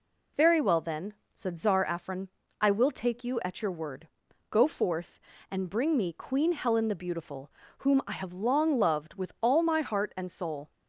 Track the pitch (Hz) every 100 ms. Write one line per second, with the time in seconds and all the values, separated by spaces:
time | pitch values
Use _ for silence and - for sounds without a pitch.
0 | _ _ _ - 330 330 233 165 151 156
1 | 190 - _ - 190 170 214 190 - 170
2 | - 185 190 _ _ _ 208 202 269 -
3 | 240 233 240 254 180 - 208 170 156 131
4 | - _ _ _ _ 208 302 - 190 165
5 | 175 _ - - - 190 185 202 311 294
6 | 180 - - 269 320 302 254 226 220 180
7 | 180 165 - 139 143 _ - _ 277 277
8 | - 180 180 180 226 285 320 269 180 151
9 | 156 - 185 - 233 285 330 320 262 202
10 | 202 - 185 - 170 147 151 _